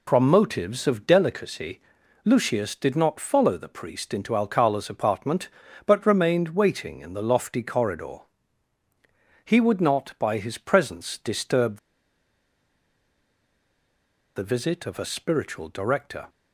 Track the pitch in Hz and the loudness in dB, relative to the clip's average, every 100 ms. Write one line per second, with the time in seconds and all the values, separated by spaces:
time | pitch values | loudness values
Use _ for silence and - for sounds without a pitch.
0 | - 127 131 185 220 - 90 127 - 113 | 2 4 6 4 4 -2 -6 -4 -2 -4
1 | - 180 151 - - - 80 - _ _ | 4 4 4 -4 -14 -12 -12 -12 _ _
2 | _ _ 208 254 - 104 104 - 139 139 | _ _ 2 2 2 -4 -4 -4 -2 2
3 | 160 - - 277 208 87 82 - 87 90 | 0 -2 0 2 2 0 -10 -14 -14 -12
4 | - 107 98 110 104 - 113 104 - 104 | -6 -6 -2 -2 0 2 2 2 -6 -2
5 | 110 95 139 180 - - - - - 202 | -2 0 -2 -4 -4 -20 -20 -10 2 2
6 | 214 196 170 175 165 170 202 - - 67 | 4 4 2 0 -2 2 0 0 -12 -12
7 | 76 98 110 123 - 123 117 123 113 82 | -10 -6 2 2 2 -6 -4 -2 -2 -4
8 | 76 67 _ _ _ _ _ _ _ _ | -10 -14 _ _ _ _ _ _ _ _
9 | _ _ _ _ - 226 226 190 160 139 | _ _ _ _ 2 4 4 2 2 2
10 | - - 113 110 110 - - 196 135 85 | -4 -4 -2 -2 -6 -10 2 4 4 -10
11 | - - - 104 - 135 120 104 _ _ | -12 -8 -6 -6 0 2 2 -4 _ _
12 | _ _ _ _ _ _ _ _ _ _ | _ _ _ _ _ _ _ _ _ _
13 | _ _ _ _ _ _ _ _ _ _ | _ _ _ _ _ _ _ _ _ _
14 | _ _ _ - 98 123 165 170 - 95 | _ _ _ -10 -4 -4 -2 -6 -8 -8
15 | 92 - - 156 - - 82 - 101 139 | -8 -8 -2 -2 -4 -12 -12 -6 -2 -2
16 | _ 78 71 _ _ | _ -16 -16 _ _